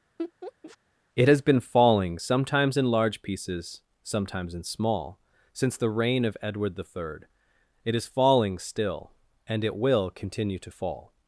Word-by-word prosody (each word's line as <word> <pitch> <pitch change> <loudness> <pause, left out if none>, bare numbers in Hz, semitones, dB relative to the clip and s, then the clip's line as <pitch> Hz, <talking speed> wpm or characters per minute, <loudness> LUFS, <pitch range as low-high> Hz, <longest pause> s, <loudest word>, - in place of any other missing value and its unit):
It 125 +2 +5
has 145 -1 +8
been 140 -2 +5
falling 105 -8 +4
sometimes 135 - +1
in 130 -3 +3
large 110 -1 +1
pieces, 90 -3 -7 0.2
sometimes 95 -5 -5
in 85 -1 -9
small 105 +2 -3 0.3
since 130 -3 -1
the 120 - +1
reign 115 +2 +1
of 105 - -4
Edward 105 -3 -4
the - - -9
Third; - - -10 0.5
it 115 0 -2
is 115 - -1
falling 130 -8 +4
still, - - -5 0.3
and 110 0 -3
it 110 - -2
will 110 -6 +2
continue 100 0 -5
to - - -16
fall. - - -8
110 Hz, 150 wpm, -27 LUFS, 95-125 Hz, 0.5 s, has